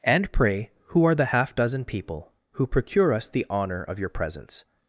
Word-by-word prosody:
"And 190 Hz, +4 st, +4 dB
pray, 105 Hz, -3 st, +1 dB, 0.2 s
who 170 Hz, -1 st, +4 dB
are 165 Hz, -, +6 dB
the 145 Hz, -4 st, +2 dB
half 125 Hz, +2 st, +2 dB
dozen 130 Hz, +2 st, 0 dB
people 95 Hz, -8 st, -9 dB, 0.2 s
who 135 Hz, -, -1 dB
procure 155 Hz, -, +2 dB
us 110 Hz, 0 st, -2 dB
the -, -, -2 dB
honor 95 Hz, -3 st, -3 dB
of 95 Hz, +3 st, -8 dB
your 95 Hz, -2 st, -4 dB
presence?" -, -, -7 dB
120 Hz, 195 wpm, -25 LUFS, 100-140 Hz, 0.2 s, are